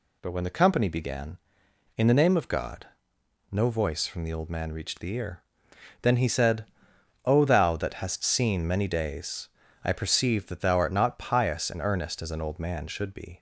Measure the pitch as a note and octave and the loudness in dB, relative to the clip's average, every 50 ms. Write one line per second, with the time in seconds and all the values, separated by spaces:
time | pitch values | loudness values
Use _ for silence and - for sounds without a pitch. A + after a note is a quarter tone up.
0 | _ _ _ _ - F2+ F2 F2+ F2+ F2+ - - E3+ G3 F#3 D3 A2 F2+ D#2+ E2 | _ _ _ _ -10 -6 -4 -4 -4 -4 2 4 4 4 6 4 0 0 -2 -4
1 | D#2+ C#2 C2+ C#2 C#2+ D2+ F2 - _ _ _ _ _ _ _ _ _ _ _ - | -4 -4 -6 -6 -8 -10 -12 -14 _ _ _ _ _ _ _ _ _ _ _ 2
2 | A2+ A#2 A#2+ C#3 D#3 F3+ F#3+ E3+ C3 _ - C2+ - A#1 - - - - _ _ | 4 6 6 6 6 4 2 0 -2 _ -4 -4 -4 -6 -10 -14 -18 -20 _ _
3 | _ _ _ _ _ _ _ _ _ _ G2 G2+ A2+ B2 A2+ A2+ G#2+ F2 D#2 - | _ _ _ _ _ _ _ _ _ _ 0 0 0 2 2 0 0 0 0 -2
4 | - - - F2 E2 D#2+ D#2+ D#2+ D#2+ E2 E2 E2 E2 D#2+ D#2 D#2+ D#2+ - - - | -6 -6 -4 -6 -4 -4 -4 -6 -6 -6 -4 -4 -4 -4 -6 -8 -8 -10 -10 -8
5 | - F2+ G#2 B2 A2+ F#2+ F2 - _ _ _ _ _ _ - - - - - _ | -8 -6 -6 -6 -6 -6 -8 -12 _ _ _ _ _ _ -20 -20 -20 -20 -20 _
6 | - A#2+ B2 A#2+ B2+ A#2+ - - A#2+ A2+ A2+ A2+ G#2+ - _ _ _ _ _ _ | 2 2 4 4 2 0 2 4 4 4 4 2 -4 -14 _ _ _ _ _ _
7 | _ _ _ _ _ B2+ C#3 D3 D3 C3 B2+ G#2 F#2 E2+ E2 D#2+ F2+ D2+ - - | _ _ _ _ _ 4 4 4 6 6 6 6 6 4 2 0 -2 -4 -4 -6
8 | F#2+ F2+ - - - - - - B2 A2+ G2+ F2+ E2 E2 F2+ G2 G2+ F#2 E2+ E2 | -6 -6 -6 -4 -4 -2 0 0 2 2 2 0 0 0 0 0 0 0 0 -2
9 | D#2+ D2 C#2+ D2 D#2 - - - - _ _ _ _ _ _ _ - - F#2 - | -2 -2 -6 -8 -10 -10 -12 -12 -14 _ _ _ _ _ _ _ -4 -4 -2 -2
10 | G#2 F#2 - - C3 B2+ A2+ G#2 F#2+ - F2+ - - F#2 F2+ F2+ F2 D2 F2 G2 | -2 -2 0 0 2 2 0 0 -2 -6 -8 -2 0 2 4 4 2 2 2 2
11 | A2+ A#2+ - - - - B2 B2 A#2 F2 D2+ D#2+ - - F2+ E2+ D2+ G#2 G2+ F#2 | 0 0 -2 -8 -6 0 0 2 2 2 0 -2 -6 -8 -6 -4 -2 0 0 0
12 | D2+ - - - E2+ D#2+ D#2+ D#2+ D#2+ D#2 D#2 - E2 F2 F2+ D#2 D2+ E2 - - | -2 -4 -8 -8 -6 -6 -4 -4 -4 -6 -6 -6 -6 -4 -4 -6 -6 -8 -6 -6
13 | G#2 G2 G2 - - - F2 _ | -6 -8 -8 -12 -14 -14 -16 _